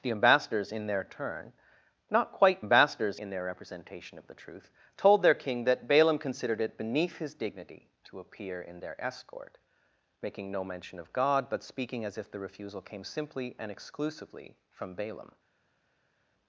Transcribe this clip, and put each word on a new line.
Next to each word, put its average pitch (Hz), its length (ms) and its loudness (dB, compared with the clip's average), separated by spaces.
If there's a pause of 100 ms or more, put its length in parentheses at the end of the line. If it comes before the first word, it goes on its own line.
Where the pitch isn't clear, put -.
The 127 100 -2
ambassadors 117 600 4
in 107 160 -4
their 98 160 0
turn, 113 500 -10 (560)
not 226 220 2
quite - 320 6
ambassadors 117 600 4
in 101 120 -10
their 92 160 -4
representation 90 720 -12
of - 100 -20
the - 60 -16
truth, - 360 -16 (260)
told 196 260 8
their 165 120 8
king 123 300 -2
that 123 240 2
Balaam 156 300 6
considered 120 420 -2
it 110 180 -2
beneath 135 400 -2
his 151 160 -6
dignity 90 560 -10 (160)
to 95 140 -14
appear 90 420 -10
in 87 180 -14
their 85 240 -10
escort, - 540 -12 (640)
making 101 300 -8
no 98 120 -4
mention 90 360 -10
of 82 120 -16
God, 135 380 0
but 104 140 -4
speaking 120 400 -8
as 104 120 -6
if 104 140 -10
the 104 100 -10
refusal 98 400 -10
came 98 240 -12
simply 135 540 -8
and 107 140 -8
exclusively - 840 -10 (140)
from 92 240 -10
Balaam. 104 400 -10 (1160)